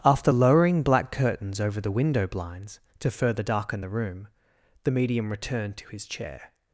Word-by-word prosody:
After 140 +1 +6
lowering 155 +7 +6
black 130 -2 +3
curtains 110 -6 -2
over 105 0 -2
the 100 -1 -3
window 125 -2 +1
blinds 95 +2 -10 0.2
to - - -1
further 115 -3 -1
darken 105 -1 -3
the 95 -1 -9
room, 105 -2 -6 0.6
the 145 - +1
medium 125 -4 0
returned 105 -2 -5
to 105 - -14
his 105 0 -11
chair. - - -10
110 Hz, 170 wpm, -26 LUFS, 100-130 Hz, 0.6 s, After